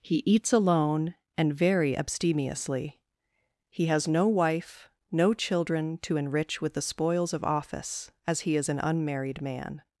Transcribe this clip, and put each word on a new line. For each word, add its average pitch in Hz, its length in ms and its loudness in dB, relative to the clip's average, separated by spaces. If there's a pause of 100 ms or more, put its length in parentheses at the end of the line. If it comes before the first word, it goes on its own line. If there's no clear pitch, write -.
He - 240 0
eats 220 260 4
alone 160 600 4 (240)
and 156 160 2
very 170 420 2
abstemiously. 147 1040 -4 (680)
He - 160 -2
has 156 220 2
no 165 200 4
wife, 170 640 0 (220)
no 180 220 4
children 165 680 -2
to 160 160 -2
enrich 147 420 -2
with 151 140 -4
the 147 80 -2
spoils 170 520 -2
of 160 100 -6
office, - 680 -4 (160)
as 165 160 -2
he 156 140 0
is 147 120 0
an 143 120 -2
unmarried 143 640 -2
man. 139 420 -8 (160)